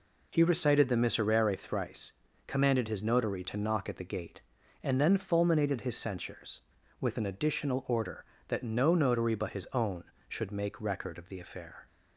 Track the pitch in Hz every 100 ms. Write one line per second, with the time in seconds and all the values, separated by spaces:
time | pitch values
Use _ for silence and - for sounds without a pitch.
0 | _ _ _ - 165 165 151 147 131 120
1 | 117 - 107 110 110 95 - 104 87 -
2 | - _ _ _ - 139 139 131 110 104
3 | 107 123 113 95 90 104 104 107 98 -
4 | 92 92 85 - _ _ _ _ 147 131
5 | 151 196 - 165 175 156 143 131 127 110
6 | 110 92 - - - - _ _ _ _
7 | 123 120 104 95 151 - 143 131 - 117
8 | 95 82 - _ - 113 117 113 143 175
9 | 139 117 117 107 98 101 - 131 110 90
10 | - _ _ - 101 101 104 - 107 92
11 | 90 80 85 92 85 92 82 - - _
12 | _